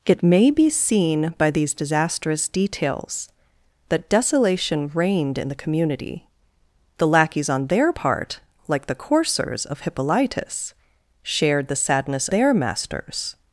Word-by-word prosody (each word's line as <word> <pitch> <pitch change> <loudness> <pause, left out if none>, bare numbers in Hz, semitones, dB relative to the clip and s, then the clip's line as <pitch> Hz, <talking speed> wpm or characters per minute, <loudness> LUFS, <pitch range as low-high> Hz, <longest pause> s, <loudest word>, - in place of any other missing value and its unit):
It 190 -6 +3
may 180 +9 +7
be 315 +2 +5
seen 165 - +1
by 155 -1 +3
these 150 -2 0
disastrous 155 +1 -1
details 195 +1 -3 0.6
that - - -2
desolation 195 - +2
reigned 170 -5 0
in 130 - -4
the 140 - -7
community. 155 -5 -4 0.7
The 165 - +2
lackeys 160 -2 +3
on 135 -1 -1
their 285 - +3
part, - - -3 0.3
like - - -2
the - - -4
coursers 310 +1 0
of 145 0 -10
Hippolytus, 220 - -2 0.5
shared 145 -3 +1
the 140 - -4
sadness 135 -1 0
their 255 +9 +3
masters. - - -3
160 Hz, 130 wpm, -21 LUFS, 145-200 Hz, 0.7 s, may